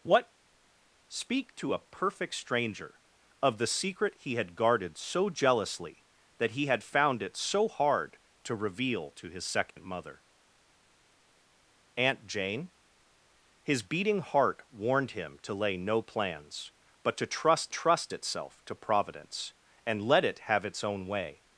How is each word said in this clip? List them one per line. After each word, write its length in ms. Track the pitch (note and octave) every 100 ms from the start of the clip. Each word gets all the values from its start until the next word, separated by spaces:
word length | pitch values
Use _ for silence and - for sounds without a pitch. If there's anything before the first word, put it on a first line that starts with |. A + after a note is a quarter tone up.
What, 280 | - A3 - _ _ _ _ _ _ _ _
speak 480 | - - B3+ - -
to 180 | C3
a 100 | F#2
perfect 500 | _ - F#3+ - F3
stranger 680 | - - A#2+ A#2 G2 D#2 - _ _ _ _
of 160 | C#3 A2
the 100 | A#2
secret 480 | - F#3+ F#3+ G#3 -
he 160 | C#3+ A#2
had 200 | F#2 F2
guarded 400 | A2+ A#2 F2+ D#2
so 340 | - F3 G3+
jealously 760 | D#3 C3 B2 F#2+ - E2 - _ _ _ _
that 140 | A#2
he 160 | A#2 C#3+
had 160 | A#2
found 380 | - C#3+ D3 A#2+
it 140 | F#2+ -
so 320 | - G3+ A3
hard 500 | - D3 A#2 D2 - _ _
to 120 | - A2+
reveal 560 | G#2 F#2 C3 G#2+ D2
to 160 | - F2
his 160 | F2
second 400 | - G#2+ F#2+ -
mother. 380 | F2+ F2+ D2+ C#2 _ _ _ _ _ _ _ _ _ _ _ _ _ _ _ _ _ -
Aunt 280 | B2+ C3 G2
Jane? 440 | G#2 F#2+ A2 F3+ _ _ _ _ _ _ _ _ _
His 200 | - C3
beating 380 | G#2 D#3+ G3+ G#3
heart 420 | C#3+ C#3+ A#2 - -
warned 400 | A2+ A2 C3+ B2+
him 260 | G#2+ D#2 C#2+
to 120 | -
lay 220 | G2+ G#2 F2+
no 260 | F#2 A2+
plans, 680 | G#2+ A2+ G2 D#2 D2 - - _ _ _
but 140 | A#2 -
to 80 | A2+
trust 480 | - D#3 D#3+ -
trust 460 | - E3 E3+ -
itself 500 | F#2+ - E2+ C#2 -
to 100 | -
Providence, 800 | - - G#2 F2 D2 D2 - - _ _ _
and 220 | A#2 G#2+ G#2+
let 180 | D#3+
it 140 | B2+ -
have 240 | - G#2
its 200 | G2+ -
own 220 | G#2+ G2+ F#2
way. 360 | G2+ E2 D2+ _